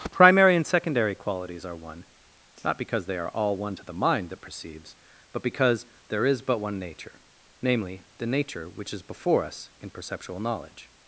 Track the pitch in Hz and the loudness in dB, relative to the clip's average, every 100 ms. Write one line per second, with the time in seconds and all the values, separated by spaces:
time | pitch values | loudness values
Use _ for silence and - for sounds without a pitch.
0 | - - 185 190 190 175 156 175 170 131 | -8 8 8 10 8 6 4 0 2 2
1 | 107 95 - 92 90 87 87 85 82 80 | 2 0 -4 -4 -4 -8 -8 -10 -10 -14
2 | - _ _ _ _ - - - 120 113 | -18 _ _ _ _ -6 -4 -4 -2 -4
3 | 90 90 85 110 104 98 104 95 - 85 | -2 -4 -4 0 0 0 -4 -6 -10 -2
4 | 143 135 87 92 - - 82 78 80 - | 0 0 -4 -12 -14 -14 -14 -14 -18 -20
5 | - - _ 95 127 - 127 117 - - | -20 -20 _ -6 -6 2 2 2 -4 -20
6 | _ 107 127 127 - 117 104 101 90 78 | _ 0 2 2 0 -2 -2 -4 -6 -10
7 | - - _ _ _ _ 123 123 92 92 | -18 -20 _ _ _ _ 0 0 -2 -8
8 | - - 117 135 139 87 82 101 101 98 | -16 -8 -2 -2 -2 -8 -10 -10 -10 -10
9 | - - 180 139 78 - - _ 101 - | -10 -6 2 2 0 -10 -18 _ -14 -12
10 | - 95 - 92 113 104 71 - - _ | -10 -10 -8 -6 -4 -4 -8 -18 -20 _